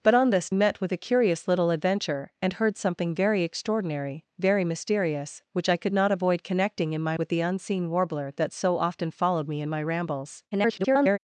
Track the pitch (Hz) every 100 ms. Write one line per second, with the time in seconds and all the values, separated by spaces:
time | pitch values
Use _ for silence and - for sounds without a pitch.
0 | 214 240 262 190 - 190 202 - 180 180
1 | - 247 220 165 - 180 170 165 185 196
2 | - 143 139 _ 185 180 220 202 190 175
3 | 170 165 196 208 165 - - 220 185 147
4 | 139 147 _ - 190 202 175 165 - 208
5 | 175 147 147 - _ 180 175 175 202 196
6 | 202 190 180 175 - 185 202 - 160 156
7 | 160 165 160 165 170 185 - 190 170 175
8 | 180 147 139 - 151 - 185 175 170 -
9 | 165 - 180 170 151 151 151 156 151 170
10 | 165 143 139 - _ 196 220 - 190 269
11 | 285 302